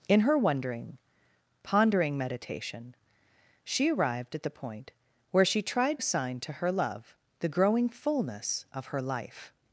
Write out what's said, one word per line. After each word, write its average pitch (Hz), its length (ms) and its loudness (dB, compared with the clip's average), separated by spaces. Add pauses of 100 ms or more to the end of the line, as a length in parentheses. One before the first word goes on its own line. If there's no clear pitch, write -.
In 208 140 6
her 285 160 4
wondering, 131 600 0 (640)
pondering 196 540 4
meditation 127 800 -6 (680)
she - 260 0
arrived 131 460 0
at 156 80 -6
the 147 60 -2
point 113 420 -10 (400)
where 185 140 6
she 214 160 0
tried 254 380 -2
assign 127 440 -2
to 143 140 -10
her 180 180 -2
love 120 440 -4 (240)
the 170 80 -2
growing 208 400 2
fullness 208 880 -4
of 131 140 -8
her 139 140 -2
life. 131 520 -8 (200)